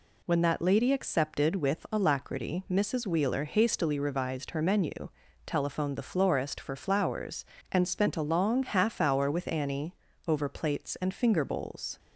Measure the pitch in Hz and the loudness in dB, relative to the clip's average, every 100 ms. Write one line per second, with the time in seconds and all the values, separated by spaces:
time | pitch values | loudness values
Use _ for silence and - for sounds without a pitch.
0 | _ _ - 170 170 160 180 202 247 269 | _ _ 0 2 4 2 4 4 4 0
1 | - - 156 - 147 185 143 156 - 214 | 0 0 0 2 0 2 0 -2 -2 0
2 | 180 139 - - 120 180 - 185 208 254 | 2 2 -2 -6 -4 -4 0 0 0 -2
3 | 208 165 135 95 147 214 226 - 156 143 | 0 0 2 0 0 2 2 2 0 0
4 | 143 135 127 131 - 160 165 208 160 - | -2 -2 -4 -4 -4 -2 2 2 0 -4
5 | - _ - _ - 156 139 - 147 135 | -10 _ -20 _ -4 -2 -2 -2 -4 -4
6 | - 180 190 139 143 - - 135 - 196 | -4 0 2 2 0 -6 -8 -8 0 0
7 | 165 - 55 - - - _ 180 180 - | 0 -2 -6 -10 -14 -20 _ 0 0 2
8 | 208 160 147 165 202 247 262 208 214 - | 0 0 0 2 2 0 0 0 0 0
9 | 156 135 139 160 - 156 143 139 160 - | 2 2 2 0 -2 -2 -2 -2 -6 -10
10 | _ _ - 156 147 - 156 147 - - | _ _ -2 0 -2 -2 -2 -2 -6 -4
11 | 185 - 233 180 139 71 50 - - - | -4 2 2 2 2 -2 -4 -8 -10 -12
12 | _ | _